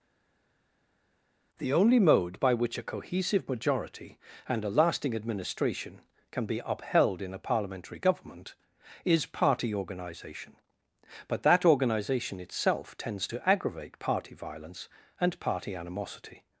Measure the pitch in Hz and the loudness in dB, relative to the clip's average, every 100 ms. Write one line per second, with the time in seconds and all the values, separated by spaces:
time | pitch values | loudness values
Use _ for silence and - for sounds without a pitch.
0 | _ _ _ _ _ _ _ _ _ _ | _ _ _ _ _ _ _ _ _ _
1 | _ _ _ _ _ _ 131 147 220 247 | _ _ _ _ _ _ 0 4 6 6
2 | 175 120 90 90 131 120 120 - - 107 | 8 6 4 0 2 2 0 -2 -6 -8
3 | - 180 180 196 139 120 147 131 78 - | -4 -4 0 0 0 -2 0 0 -4 -10
4 | 95 - - - - 117 101 113 165 - | -16 -18 -20 -18 -4 -2 2 4 4 2
5 | 139 113 113 104 90 - 135 - - 98 | -4 -2 -2 -4 -6 -2 -2 -2 -10 -14
6 | _ _ _ - 107 110 - 107 - 170 | _ _ _ -6 -4 -4 -4 -6 2 4
7 | 123 92 95 92 - 120 98 95 - 82 | 4 0 -6 -8 -2 0 0 -8 -10 0
8 | 185 180 - 90 92 - _ _ - - | 0 0 -8 -14 -16 -18 _ _ -20 -8
9 | - 165 - - 165 123 117 104 92 92 | 0 0 0 0 2 2 0 -2 -4 -6
10 | 90 82 85 76 - _ _ _ _ _ | -8 -10 -12 -12 -16 _ _ _ _ _
11 | _ - - 117 151 180 175 139 127 110 | _ -20 -6 0 4 6 6 6 4 2
12 | 104 131 - 95 - - 190 165 - - | 0 -2 -2 -8 -8 -2 0 0 -6 -10
13 | - 101 - 120 - 196 123 80 78 - | -6 -6 -6 -2 0 2 0 -6 -12 -6
14 | - 107 - - 80 78 78 - - - | -2 -2 -2 -12 -10 -10 -12 -14 -18 -20
15 | _ _ 180 - 131 92 - 90 87 92 | _ _ -2 0 -2 -2 -4 -8 -6 -6
16 | 98 - - - _ _ | -6 -10 -16 -20 _ _